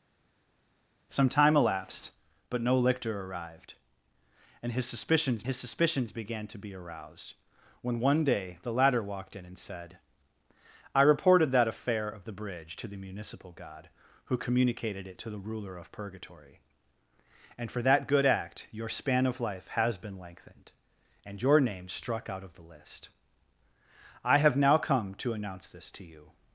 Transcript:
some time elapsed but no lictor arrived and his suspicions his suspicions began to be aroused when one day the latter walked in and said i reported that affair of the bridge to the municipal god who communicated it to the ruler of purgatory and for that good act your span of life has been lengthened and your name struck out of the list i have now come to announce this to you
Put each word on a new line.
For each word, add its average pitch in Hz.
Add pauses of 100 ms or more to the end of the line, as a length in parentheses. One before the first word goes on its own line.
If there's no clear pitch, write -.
(1120)
some 135
time 151
elapsed 98 (380)
but 120
no 127
lictor 120
arrived 85 (880)
and 123
his 123
suspicions 131
his 131
suspicions 131
began 110
to 107
be 98
aroused 82 (480)
when 120
one 143
day 95
the 120
latter 123
walked 101
in 90
and 90
said 87 (960)
i 135
reported 151
that 120
affair 110
of 101
the 110
bridge 90
to -
the 101
municipal 95
god 80 (340)
who 127
communicated 120
it 92
to 113
the 104
ruler 101
of 82
purgatory 90 (1000)
and 117
for 120
that 135
good 139
act 101
your 110
span 127
of 127
life 98
has 113
been 98
lengthened - (540)
and 104
your 147
name 95
struck -
out 95
of 92
the 85
list - (1120)
i 131
have 147
now 139
come 107
to 117
announce 101
this -
to -
you 78 (220)